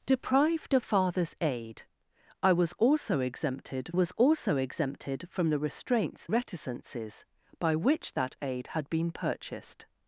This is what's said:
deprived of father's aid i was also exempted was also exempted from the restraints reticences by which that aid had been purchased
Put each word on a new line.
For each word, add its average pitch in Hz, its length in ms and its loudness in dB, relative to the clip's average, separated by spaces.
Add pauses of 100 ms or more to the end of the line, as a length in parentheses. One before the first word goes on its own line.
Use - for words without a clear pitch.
deprived 285 640 2
of 254 100 4
father's 185 600 2
aid 120 440 -2 (580)
i 190 100 4
was 175 280 2
also 247 400 2
exempted 131 720 -4
was 175 260 2
also 254 380 4
exempted 135 720 -2
from 165 220 0
the 151 80 2
restraints 156 720 -2
reticences 131 920 -6 (340)
by 160 160 2
which 202 380 0
that 131 280 -2
aid 127 280 -4
had 156 200 -4
been 165 220 0
purchased - 760 -8 (240)